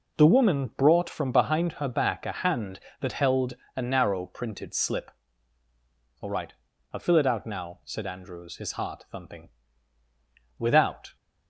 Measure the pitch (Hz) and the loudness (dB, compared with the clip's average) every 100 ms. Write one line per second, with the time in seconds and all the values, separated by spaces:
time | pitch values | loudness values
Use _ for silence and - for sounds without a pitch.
0 | _ - 151 247 233 143 131 - 143 175 | _ 6 6 8 4 2 -2 4 4 4
1 | 175 - 135 123 110 160 175 - 139 123 | 0 -4 2 2 2 0 -2 -2 -4 0
2 | 117 92 104 - 180 139 101 95 - _ | -2 -2 -8 -4 -2 -2 -6 -10 -18 _
3 | - - 135 131 127 123 _ - 123 131 | -6 0 2 2 -2 -8 _ -6 -2 0
4 | 117 95 90 - 117 107 90 - - 104 | 2 0 -6 -6 -8 -6 -8 -6 -2 -4
5 | - _ _ _ _ _ _ _ _ _ | -6 _ _ _ _ _ _ _ _ _
6 | _ _ 101 98 85 _ _ _ _ 101 | _ _ -6 -6 -6 _ _ _ _ -6
7 | - 170 135 113 117 98 87 87 - - | 2 4 4 0 -4 -8 -8 -12 -10 -8
8 | 98 92 90 87 87 - 104 - 98 78 | -6 -8 -12 -12 -12 -10 -8 -6 -6 -8
9 | - 95 90 85 - _ _ _ _ _ | -12 -14 -12 -16 -18 _ _ _ _ _
10 | _ _ _ _ _ _ 117 147 113 - | _ _ _ _ _ _ 4 4 2 -6
11 | - _ _ _ | -20 _ _ _